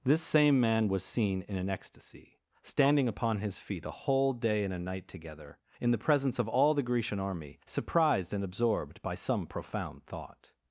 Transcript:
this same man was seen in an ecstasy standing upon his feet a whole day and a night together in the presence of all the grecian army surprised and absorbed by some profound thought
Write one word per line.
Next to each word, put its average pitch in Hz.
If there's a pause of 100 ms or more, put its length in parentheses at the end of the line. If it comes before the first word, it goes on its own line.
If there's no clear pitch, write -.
this 151
same 147
man 113
was 95
seen 95
in 101
an 92
ecstasy - (240)
standing 143
upon 113
his 101
feet 90
a 78
whole 135
day 110
and 95
a 90
night 92
together 76 (200)
in 120
the 120
presence 139
of 110
all 131
the 143
grecian 120
army 87
surprised 139
and 98
absorbed 92
by 90
some 101
profound 82
thought - (160)